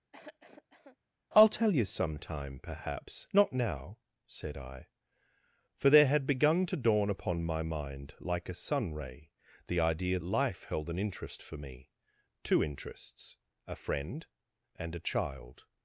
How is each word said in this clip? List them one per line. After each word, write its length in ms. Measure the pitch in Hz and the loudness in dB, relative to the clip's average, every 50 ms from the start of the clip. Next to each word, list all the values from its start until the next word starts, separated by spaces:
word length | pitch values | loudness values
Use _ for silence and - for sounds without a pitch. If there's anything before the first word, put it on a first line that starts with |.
| _ _ - - - - _ _ - - - - _ _ _ _ _ 277 254 _ _ _ _ _ _ _ - | _ _ -20 -20 -20 -20 _ _ -20 -20 -20 -20 _ _ _ _ _ -20 _ _ _ _ _ _ _ _ 8
"I'll 140 | 208 220 214 | 8 8 8
tell 260 | - - 226 214 185 | 8 2 2 4 4
you 100 | 139 104 | 4 2
some 340 | - - - 92 78 78 73 | 2 2 0 0 0 0 -4
time 420 | - - 80 73 69 69 67 64 | -6 -6 -6 -4 -4 -6 -8 -8
perhaps, 640 | - - 78 - - 76 73 - - - - - - _ | -8 -8 -8 -6 -6 -6 -6 -6 -8 -10 -12 -12 -10 _
not 200 | - 196 202 - | 2 2 2 4
now," 460 | - 127 123 104 76 67 65 80 107 _ _ _ _ _ _ | 0 -2 -2 -2 -2 -6 -8 -12 -14 _ _ _ _ _ _
said 320 | - - - - 78 73 76 | -12 -10 -6 -6 -6 -6 -6
I, 300 | 65 64 65 64 - _ _ _ _ _ _ _ _ _ _ _ _ _ _ _ _ _ _ | -8 -10 -10 -12 -14 _ _ _ _ _ _ _ _ _ _ _ _ _ _ _ _ _ _
for 140 | _ - 139 | _ 4 8
there 180 | 139 151 147 | 8 8 8
had 200 | 131 143 147 135 | 6 2 0 2
begun 400 | 135 135 127 147 147 165 180 185 | 0 2 4 4 4 4 2 2
to 100 | 170 - | 0 -2
dawn 320 | 147 117 117 107 104 101 101 | 2 2 4 4 4 2 0
upon 340 | 95 - - 98 87 85 | -2 -2 0 0 0 0
my 200 | 82 82 80 80 | 0 0 0 -2
mind, 520 | 80 80 80 76 71 69 69 67 69 - - - | -2 -2 -2 -4 -4 -6 -6 -8 -10 -12 -14 -10
like 280 | - 87 87 90 - - | -4 -4 -4 -2 -4 -8
a 60 | 90 | -10
sun 380 | - - - 147 139 113 85 | -8 -4 -2 -2 -2 0 -2
ray, 380 | 76 76 69 64 65 67 71 _ _ _ _ - - - _ | -4 -6 -6 -8 -10 -14 -18 _ _ _ _ -20 -20 -20 _
the 140 | - 90 85 | -2 2 2
idea 380 | 80 82 82 80 92 90 92 90 | 4 2 2 0 0 0 0 0
life 420 | 80 90 104 120 139 123 92 - - | 0 0 0 0 0 0 -2 -6 -6
held 240 | - 87 78 78 82 | -4 -2 -2 -2 -2
an 100 | 85 90 | -2 -2
interest 440 | 104 104 92 - - 73 - - | -2 -2 -2 -6 -8 -8 -10 -12
for 140 | - - - | -10 -10 -8
me 340 | 73 73 69 64 64 - _ _ _ _ _ _ _ _ _ _ _ | -8 -8 -8 -10 -12 -16 _ _ _ _ _ _ _ _ _ _ _
two 200 | _ - 190 143 | _ 0 2 2
interests 760 | 90 76 71 - - - - - - - - - - - - _ _ _ _ _ _ | 2 0 -2 -6 -10 -12 -12 -10 -14 -14 -14 -12 -14 -14 -14 _ _ _ _ _ _
a 100 | - 90 | -10 -10
friend 500 | - - - 80 71 71 80 113 165 - _ _ _ _ _ _ _ _ _ _ | -8 -4 -2 -2 -2 -2 -4 -6 -8 -10 _ _ _ _ _ _ _ _ _ _
and 180 | - 82 82 78 | -8 -6 -6 -6
a 60 | 82 | -6
child. 680 | - - - 120 92 71 67 65 62 62 64 - - _ _ _ | -6 -2 -2 -2 -2 -2 -6 -10 -12 -14 -16 -20 -20 _ _ _